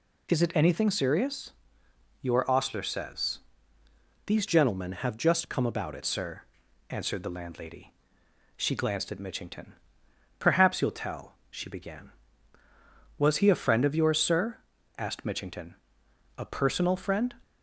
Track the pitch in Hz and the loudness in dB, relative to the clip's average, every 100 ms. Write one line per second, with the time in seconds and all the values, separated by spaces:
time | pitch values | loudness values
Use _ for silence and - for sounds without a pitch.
0 | _ _ - 156 170 165 165 175 214 - | _ _ -2 2 4 6 4 6 0 2
1 | 131 160 269 - - _ _ _ _ _ | 2 2 0 -4 -14 _ _ _ _ _
2 | _ _ 131 123 127 131 - 107 - 98 | _ _ 2 2 4 0 0 -6 -4 -6
3 | 71 - - - - _ _ _ _ _ | -8 -8 -8 -8 -14 _ _ _ _ _
4 | _ _ - 214 - 165 135 95 90 92 | _ _ -2 0 4 4 4 0 -6 -4
5 | 127 113 160 165 - - 120 113 85 71 | -4 0 2 2 -2 0 0 -2 -6 -6
6 | - - 87 80 - _ _ _ _ 107 | -6 -4 -6 -8 -16 _ _ _ _ -6
7 | 95 98 92 87 85 82 82 82 - _ | -4 -4 -4 -6 -8 -10 -12 -12 -18 _
8 | _ _ _ _ _ - - 131 117 101 | _ _ _ _ _ -6 -4 0 0 -2
9 | - 95 98 - 87 - - - _ _ | -4 -6 -6 -8 -10 -12 -14 -20 _ _
10 | _ _ _ _ 175 170 185 - 120 - | _ _ _ _ 2 6 4 4 -2 0
11 | - 78 - _ _ - 98 95 87 76 | -8 -8 -12 _ _ -12 -10 -10 -12 -14
12 | - - _ _ _ - _ - - - | -18 -20 _ _ _ -20 _ -20 -20 -20
13 | - - 147 151 202 170 - 117 139 156 | -20 2 2 6 4 4 4 4 4 2
14 | 156 151 - 165 220 - _ _ _ - | 2 2 2 2 0 -6 _ _ _ -8
15 | 107 - 107 95 95 92 85 - _ _ | -6 -4 -6 -6 -6 -10 -12 -16 _ _
16 | _ _ _ - 127 - 135 - 175 185 | _ _ _ -12 -10 0 0 2 0 0
17 | - 196 247 - _ _ | 0 0 -2 -6 _ _